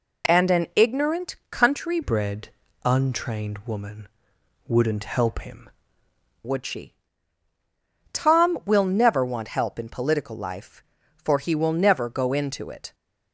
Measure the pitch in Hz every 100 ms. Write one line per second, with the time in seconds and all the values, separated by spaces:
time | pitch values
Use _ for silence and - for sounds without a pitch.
0 | _ _ - 175 180 175 170 - 226 262
1 | 294 339 359 - _ - 247 285 320 349
2 | - 110 104 104 - _ _ _ 127 127
3 | 135 123 - 110 104 104 110 104 101 104
4 | 104 _ _ _ _ _ - 117 113 107
5 | - - 117 - - - - _ _ _
6 | _ _ _ _ 117 131 - 110 73 _
7 | _ _ _ _ _ _ _ _ _ _
8 | _ - 302 330 349 339 190 208 190 196
9 | 240 139 127 120 110 - 113 - 113 -
10 | 135 151 - 104 98 92 - - _ _
11 | _ _ - 139 170 156 160 165 196 180
12 | 120 123 127 143 143 - 78 - - _
13 | _ _ _